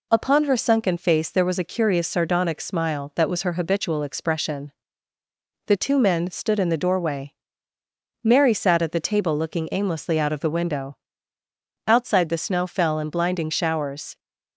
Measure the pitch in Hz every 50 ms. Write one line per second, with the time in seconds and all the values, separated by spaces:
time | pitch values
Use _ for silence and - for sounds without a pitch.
0 | _ _ 226 220 - - 277 302 302 285 269 233 - - 226 220 - 190 175 170
1 | - 185 165 156 160 - _ 190 180 180 180 180 170 - - - 220 214 185 170
2 | 170 - - 180 170 165 180 175 185 175 156 - - - - 170 165 160 151 143
3 | 143 143 _ - 165 156 180 170 - 185 170 170 170 165 190 202 - 175 160 151
4 | 147 139 - - _ 170 160 156 - - 147 139 143 143 _ _ _ _ _ _
5 | _ _ _ _ _ _ _ _ _ _ _ _ _ - 208 - - - 277 277
6 | 240 196 175 165 170 180 - - - - 214 202 185 175 165 151 185 180 185 185
7 | 175 160 143 139 139 143 _ _ _ _ _ _ _ _ _ _ _ _ _ _
8 | _ _ _ _ - 220 233 277 294 254 214 - - 190 170 165 170 160 - 170
9 | - - 214 208 180 170 151 151 160 160 - 170 160 - 175 190 208 190 165 151
10 | - - 165 156 151 147 151 143 - 156 156 170 170 170 156 139 135 135 139 _
11 | _ _ _ _ _ _ _ _ _ _ _ _ _ _ _ _ _ - 220 247
12 | - - - 185 175 156 170 160 - - 190 180 180 175 - - 175 160 156 156
13 | 151 156 - 170 170 180 185 175 160 156 - - 175 165 160 156 147 139 139 147
14 | - - - _ _ _ _ _ _ _ _